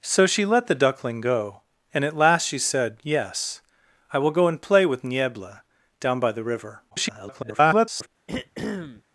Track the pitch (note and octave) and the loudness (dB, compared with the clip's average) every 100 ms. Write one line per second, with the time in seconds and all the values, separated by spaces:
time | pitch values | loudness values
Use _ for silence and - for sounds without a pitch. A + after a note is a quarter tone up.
0 | - - F#3+ - G3+ A#3+ A#3+ C#3 C3+ C3+ | 0 2 4 2 2 0 0 2 2 2
1 | B2+ A2+ A#2+ B2 G#2 G2+ _ _ _ D3 | -8 -4 -2 -2 -4 -12 _ _ _ -4
2 | C#3+ D#3 D#3 E3 - C#3 - C3+ A#2 A2 | -4 4 4 4 0 -4 -2 -2 -2 -6
3 | D3 D3+ G2 - - - _ _ _ _ | -4 -2 -2 -8 -10 -12 _ _ _ _
4 | _ C#3+ D3 D#3+ F3 D#3+ - G3 F#3 B2+ | _ 0 0 2 2 0 2 4 4 -2
5 | B2+ C3 C3 G#2+ F#2+ G2+ _ _ _ _ | -4 -2 -2 -4 -18 -20 _ _ _ _
6 | C3 B2+ A#2+ A2 A2+ A#2 G#2+ G#2+ _ - | -2 0 0 -2 -6 -6 -8 -20 _ -6
7 | - - - - - - D#3 G#3 A3+ - | -6 -8 -18 -14 -8 4 4 6 2 -4
8 | - _ - - - - G#3+ G3+ D#3 A2 | -14 _ -10 -10 -10 -10 -8 -8 -12 -18
9 | _ | _